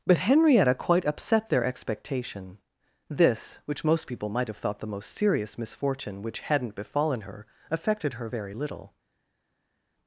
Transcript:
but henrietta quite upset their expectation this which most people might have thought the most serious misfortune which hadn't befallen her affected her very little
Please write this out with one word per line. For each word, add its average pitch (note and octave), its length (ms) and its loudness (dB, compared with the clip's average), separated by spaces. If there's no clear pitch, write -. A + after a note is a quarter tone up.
but F3 100 6
henrietta A3 580 6
quite F3 300 2
upset G#3+ 440 0
their B2+ 140 2
expectation G#2 920 -6
this C#3 560 2
which - 180 -4
most D#3+ 240 2
people G#2+ 220 -4
might A#2 180 -2
have G#2+ 100 -8
thought G#2 220 -4
the A2 80 -8
most G#2 240 -6
serious D3 460 0
misfortune A#2 640 -4
which A2 200 -6
hadn't B2+ 340 -2
befallen C#3 460 -2
her G#2 240 -12
affected E3 440 -2
her A2+ 160 -8
very G#2+ 260 -6
little G2+ 420 -8